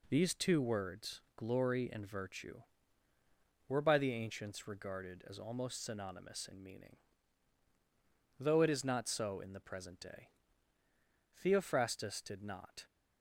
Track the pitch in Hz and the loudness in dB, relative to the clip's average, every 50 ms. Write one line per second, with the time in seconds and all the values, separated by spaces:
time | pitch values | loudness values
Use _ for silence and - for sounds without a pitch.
0 | - - 127 143 185 170 - _ - 190 180 151 127 117 117 104 98 92 85 107 | -2 2 4 4 4 4 0 _ 2 4 4 4 4 2 2 0 0 -4 -8 -8
1 | - - - - _ _ _ - 113 110 120 127 127 127 123 127 123 - - 110 | -10 -10 -10 -10 _ _ _ -8 -2 0 2 4 4 4 2 0 0 -2 -4 -8
2 | 101 95 101 98 95 92 - - - - - 120 - _ _ _ _ _ _ _ | -8 -6 -6 -6 -6 -6 -8 -10 -10 -10 -12 -14 -18 _ _ _ _ _ _ _
3 | _ _ _ _ _ _ _ _ _ _ _ _ _ - 131 147 147 160 151 147 | _ _ _ _ _ _ _ _ _ _ _ _ _ 0 0 6 8 8 8 8
4 | 139 131 120 113 113 110 - - 110 104 98 - - - 104 98 - 98 95 95 | 8 4 2 0 -2 -4 -4 -6 -6 -8 -8 -8 -8 -8 -10 -8 -6 -6 -6 -6
5 | 95 92 90 90 - - 98 101 98 110 120 123 127 127 - - - - 110 104 | -6 -8 -10 -12 -12 -14 -12 -10 -8 -6 -4 -4 -4 -4 -4 -6 -6 -6 -6 -6
6 | 101 95 90 92 95 95 - - - - - 95 95 92 95 98 95 - - _ | -6 -8 -8 -10 -14 -12 -10 -10 -10 -10 -12 -14 -14 -14 -14 -16 -18 -20 -20 _
7 | _ _ _ _ _ _ _ _ _ _ _ _ _ _ _ _ _ _ _ _ | _ _ _ _ _ _ _ _ _ _ _ _ _ _ _ _ _ _ _ _
8 | _ _ _ _ _ _ _ - 127 151 156 160 160 156 147 131 123 131 127 120 | _ _ _ _ _ _ _ -2 2 6 6 8 8 6 4 2 2 0 0 0
9 | 113 - - - 113 104 98 92 92 95 95 98 _ - 98 95 90 90 90 _ | 0 -2 -2 -2 0 -2 -2 -4 -6 -8 -10 -12 _ -10 -10 -8 -8 -10 -14 _
10 | - 90 - - 127 - _ _ _ _ _ _ _ _ _ _ _ _ _ _ | -14 -14 -14 -14 -18 -20 _ _ _ _ _ _ _ _ _ _ _ _ _ _
11 | _ _ _ _ _ _ _ - - 180 196 202 185 - - 135 120 117 - - | _ _ _ _ _ _ _ -2 4 4 4 4 4 2 2 2 2 2 0 -4
12 | 113 104 - - - - 104 95 104 104 98 92 - - _ - - _ _ _ | -6 -6 -6 -8 -8 -8 -10 -8 -6 -8 -8 -8 -10 -14 _ -18 -18 _ _ _
13 | _ _ _ _ | _ _ _ _